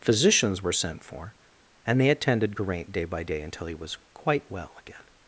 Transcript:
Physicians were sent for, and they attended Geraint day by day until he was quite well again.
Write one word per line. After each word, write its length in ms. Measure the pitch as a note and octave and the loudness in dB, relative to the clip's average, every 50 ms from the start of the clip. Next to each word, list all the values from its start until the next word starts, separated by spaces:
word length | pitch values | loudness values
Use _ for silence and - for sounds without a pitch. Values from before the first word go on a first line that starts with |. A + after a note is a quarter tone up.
Physicians 600 | - - A2+ G#2 D3 G3+ G#3+ - - G#2 F#2+ F#2 F#2+ | 4 4 4 6 6 6 6 6 4 2 0 0 -2
were 100 | F2 E2+ | 0 0
sent 300 | - - E2+ - - - | 0 -2 -4 -6 -10 -14
for, 320 | - - - - A2 - _ _ _ _ _ _ _ _ _ _ | -16 -14 -14 -14 -14 -16 _ _ _ _ _ _ _ _ _ _
and 160 | A2+ A#2+ C3 | 2 4 4
they 80 | C3 C#3 | 6 4
attended 480 | D3 - - C#3 B2 A2+ A2 G#2 G2+ | 4 4 2 2 2 4 2 0 0
Geraint 380 | A2 G2+ F#2+ F#2 F2 D#2+ - F#2+ | -2 -2 -2 -2 -4 -6 -4 -4
day 100 | F2 E2+ | -4 -2
by 220 | E2+ F2+ E2 E2+ | -2 -4 -6 -2
day 160 | E2+ D#2 D2+ | -4 -4 -4
until 260 | D2+ D#2 - - E2+ | -4 -8 -10 -8 -8
he 80 | E2+ E2 | -8 -8
was 220 | D#2+ E2 D#2 - - _ _ _ | -10 -10 -12 -12 -14 _ _ _
quite 320 | - - D#3 D3+ C#3 - - | -4 -2 0 0 0 -2 -6
well 220 | G2+ F#2 D#2+ - - - | -10 -10 -10 -12 -16 -20
again. 300 | - - - - - - _ _ _ | -20 -20 -20 -20 -20 -20 _ _ _